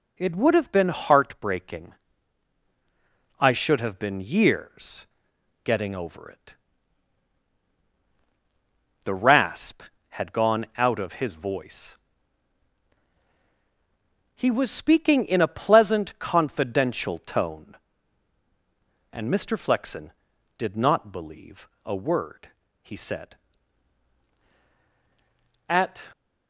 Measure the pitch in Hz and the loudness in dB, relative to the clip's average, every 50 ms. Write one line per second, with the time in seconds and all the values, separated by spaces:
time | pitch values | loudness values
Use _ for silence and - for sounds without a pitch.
0 | _ _ _ _ 180 185 165 180 240 320 330 339 269 - - 196 190 180 147 - | _ _ _ _ -4 -4 -2 2 2 4 4 4 2 2 2 2 2 2 0 -4
1 | - - 151 139 135 - - _ - 104 92 87 _ - 90 82 82 90 - _ | 6 6 8 8 8 2 -8 _ -4 -4 -4 -4 _ -10 -12 -12 -12 -16 -20 _
2 | _ _ _ _ _ _ _ _ _ _ _ _ _ _ _ _ _ _ _ _ | _ _ _ _ _ _ _ _ _ _ _ _ _ _ _ _ _ _ _ _
3 | _ _ _ _ _ _ _ _ 127 135 120 - - - 151 117 117 113 95 _ | _ _ _ _ _ _ _ _ 2 2 2 2 0 0 0 0 0 -8 -6 _
4 | 107 104 98 95 92 104 147 214 220 156 101 80 78 - _ - - - - - | -8 -6 -6 -8 -8 -4 0 2 2 2 2 0 -6 -16 _ -18 -16 -16 -16 -16
5 | - _ _ _ _ _ _ _ _ _ _ _ _ - 117 101 104 98 98 92 | -18 _ _ _ _ _ _ _ _ _ _ _ _ -4 -2 -2 -2 -6 -6 -8
6 | 87 80 - - - - - _ _ - - _ _ _ _ _ _ _ _ _ | -10 -12 -14 -18 -20 -20 -20 _ _ -20 -20 _ _ _ _ _ _ _ _ _
7 | _ _ _ _ _ _ _ _ _ _ _ _ _ _ _ _ _ _ _ _ | _ _ _ _ _ _ _ _ _ _ _ _ _ _ _ _ _ _ _ _
8 | _ _ _ _ _ _ _ _ _ _ _ _ _ _ _ _ _ _ _ _ | _ _ _ _ _ _ _ _ _ _ _ _ _ _ _ _ _ _ _ _
9 | _ 104 98 92 101 127 143 143 98 82 - - - - - - - - _ _ | _ -6 -4 2 4 6 6 6 4 0 -6 -12 -16 -16 -18 -20 -20 -20 _ _
10 | _ _ - - 95 85 - 113 113 113 110 110 110 - _ - 123 127 113 101 | _ _ -8 -8 -8 -4 0 0 2 2 2 0 -4 -8 _ 0 0 0 0 -2
11 | 98 87 - - 131 113 82 80 87 98 98 90 - - - - - - - _ | -6 -8 -6 -6 -6 -6 -6 -6 -6 -6 -6 -6 -10 -14 -18 -18 -18 -18 -20 _
12 | _ _ _ _ _ _ _ _ _ _ _ _ _ _ _ _ _ _ _ _ | _ _ _ _ _ _ _ _ _ _ _ _ _ _ _ _ _ _ _ _
13 | _ _ _ _ _ _ _ _ _ _ _ _ _ _ _ _ _ _ _ _ | _ _ _ _ _ _ _ _ _ _ _ _ _ _ _ _ _ _ _ _
14 | _ _ _ _ _ _ _ _ - 254 226 240 269 - - - - - 320 311 | _ _ _ _ _ _ _ _ -2 0 0 0 -2 -2 -4 -4 2 2 2 4
15 | - - 302 262 202 - 180 180 170 151 - - - - 208 226 220 180 220 208 | 4 2 2 2 2 2 2 2 2 2 0 -10 4 6 6 6 8 6 0 -2
16 | 196 - - _ - - - 170 160 143 - - 139 123 113 143 131 127 113 - | -2 -6 -10 _ -8 0 2 2 2 2 -2 -4 -4 0 0 0 0 0 -2 -4
17 | - 104 87 82 _ - - 120 92 82 80 78 80 - - - _ _ _ _ | -6 -6 -6 -8 _ -4 -2 -2 -2 -2 -6 -12 -18 -20 -20 -20 _ _ _ _
18 | _ _ _ _ _ _ _ _ _ _ _ _ _ _ _ _ _ _ _ _ | _ _ _ _ _ _ _ _ _ _ _ _ _ _ _ _ _ _ _ _
19 | _ _ - 113 110 117 165 202 - - 226 - - - 120 - - - - 82 | _ _ -10 -8 -4 -2 -2 -4 -2 -4 -6 -6 0 0 0 0 0 -10 -12 -12
20 | 76 80 _ _ _ _ _ _ _ _ _ - 117 104 95 110 117 143 160 - | -14 -14 _ _ _ _ _ _ _ _ _ -8 -8 -6 -2 0 2 2 2 2
21 | - 107 95 92 82 76 78 78 85 80 - - - _ _ _ _ - 101 95 | -2 -8 -12 -12 -12 -12 -16 -18 -20 -20 -20 -20 -20 _ _ _ _ -8 -8 -6
22 | 98 139 175 139 85 76 - _ - - _ _ _ _ _ _ _ - 101 95 | -4 -4 -4 -4 -4 -8 -14 _ -20 -20 _ _ _ _ _ _ _ -16 -16 -14
23 | - - 101 80 78 _ - _ _ _ _ _ _ _ _ _ _ _ _ _ | -8 -8 -8 -10 -10 _ -20 _ _ _ _ _ _ _ _ _ _ _ _ _
24 | _ _ _ _ _ _ _ _ _ _ _ _ _ _ _ _ _ _ _ _ | _ _ _ _ _ _ _ _ _ _ _ _ _ _ _ _ _ _ _ _
25 | _ _ _ _ _ _ _ _ _ _ _ _ _ - 170 180 190 - - - | _ _ _ _ _ _ _ _ _ _ _ _ _ 0 0 0 0 0 -6 -20
26 | - - - _ _ _ _ _ _ | -20 -20 -20 _ _ _ _ _ _